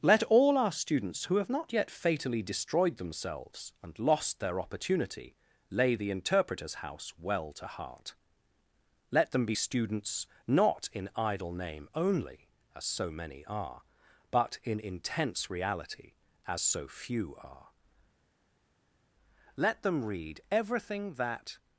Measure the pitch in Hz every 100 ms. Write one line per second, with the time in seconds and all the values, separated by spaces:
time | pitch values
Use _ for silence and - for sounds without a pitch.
0 | 151 214 - 226 277 277 220 - - 147
1 | 104 - - 190 196 269 - 226 - -
2 | 170 160 131 117 92 - - 160 180 127
3 | 90 78 92 73 - - - _ 85 78
4 | 127 151 - - 95 92 90 98 - 185
5 | 95 - 60 _ _ _ _ 107 127 117
6 | 101 95 - 196 - 90 82 - 76 73
7 | - - 87 98 78 - - - 69 62
8 | - - _ _ _ _ _ _ _ _
9 | _ 147 160 135 113 110 - 123 110 107
10 | - - - - - 147 208 - - 104
11 | 95 - 110 98 87 87 87 76 73 156
12 | 185 185 73 67 _ _ _ - - -
13 | 90 78 82 69 - 107 78 64 _ _
14 | - _ _ 120 113 - - 107 104 90
15 | - - 143 90 - 87 95 92 - -
16 | - _ _ _ - 87 - 85 69 -
17 | - 120 85 62 64 67 67 _ _ _
18 | _ _ _ _ _ _ _ _ _ _
19 | _ _ _ _ - - 202 - 202 160
20 | 110 95 80 76 _ 214 208 233 - 202
21 | 202 131 120 117 - - _